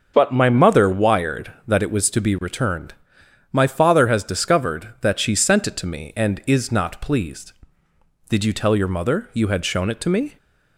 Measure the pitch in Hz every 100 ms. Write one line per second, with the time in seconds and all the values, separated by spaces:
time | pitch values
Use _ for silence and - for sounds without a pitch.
0 | _ 147 139 127 127 123 190 170 98 95
1 | 107 104 82 65 - - - 101 95 104
2 | - 117 104 95 90 - 117 82 73 -
3 | _ _ _ _ _ 135 131 - 165 165
4 | 123 113 - 92 - 170 101 78 - -
5 | 110 98 - 101 - 202 202 - 90 76
6 | 76 - 107 95 - 135 113 110 85 -
7 | - 139 82 67 - _ - _ _ _
8 | _ _ _ 110 107 101 107 107 92 90
9 | 90 170 240 117 104 95 - 92 95 113
10 | - 190 294 _ _ _ _